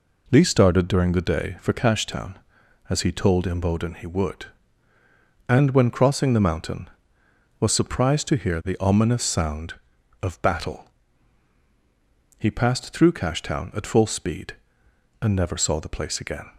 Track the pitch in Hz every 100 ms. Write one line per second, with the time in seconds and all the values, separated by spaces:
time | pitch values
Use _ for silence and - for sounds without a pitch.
0 | _ _ _ 131 180 - 95 90 90 95
1 | 90 90 87 78 85 90 - - 120 110
2 | - - 57 - _ _ _ _ _ 92
3 | 90 - 104 90 90 87 85 85 85 87
4 | 87 92 95 - - _ _ _ _ _
5 | _ _ _ _ - 123 143 135 120 -
6 | 131 143 139 113 95 80 - 87 92 _
7 | _ _ _ _ _ _ 110 - - -
8 | 127 147 - 143 - 82 92 90 95 101
9 | 110 120 - - 80 76 82 - _ _
10 | _ _ 95 - 98 85 - 64 - _
11 | _ _ _ _ _ _ _ _ _ _
12 | _ _ _ _ 107 - 120 127 - -
13 | 165 - 85 82 - 71 85 104 - 113
14 | 110 - 90 85 - - _ _ _ _
15 | _ _ 110 95 87 82 - 78 - -
16 | 78 - - 76 -